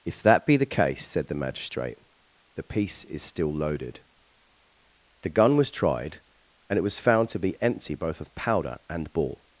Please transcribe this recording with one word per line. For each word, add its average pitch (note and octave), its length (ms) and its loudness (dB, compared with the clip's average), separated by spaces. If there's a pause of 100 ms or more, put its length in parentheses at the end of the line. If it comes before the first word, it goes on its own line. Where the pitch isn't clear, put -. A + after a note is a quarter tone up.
"If - 200 -8
that G#2 220 6
be D3 120 6
the C3+ 80 2
case," C#2 400 0
said C#2+ 220 -2
the D2 80 -6
magistrate, C2 640 -6 (560)
"the E2+ 80 -8
piece - 400 -4
is - 180 -8
still D#2 320 -2
loaded." D2+ 480 -4 (1200)
The - 80 -6
gun A2 280 6
was C#3+ 120 4
tried, C#2 520 -2 (480)
and G2+ 100 2
it E2 40 0
was G2+ 140 -2
found A2+ 320 4
to G2+ 100 -6
be F#2+ 220 -2
empty A#2 320 -2
both D#2+ 260 -6
of - 140 -14
powder D#2 460 -2 (100)
and D#2+ 240 -6
ball. C2+ 320 -2 (160)